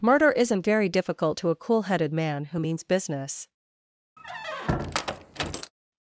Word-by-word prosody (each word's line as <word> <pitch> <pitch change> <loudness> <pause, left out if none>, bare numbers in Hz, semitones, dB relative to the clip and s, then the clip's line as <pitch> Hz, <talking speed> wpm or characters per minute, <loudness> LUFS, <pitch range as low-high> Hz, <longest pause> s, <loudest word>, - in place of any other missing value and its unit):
Murder 285 +5 +8
isn't 235 -8 +2
very 210 -2 +4
difficult 175 -3 0
to 175 - -1
a 165 - +1
cool 225 +5 +2
headed 175 -7 0
man 155 -3 -1
who 165 +3 -6
means 165 +1 -2
business." 155 -7 -2
175 Hz, 120 wpm, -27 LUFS, 160-210 Hz, -, Murder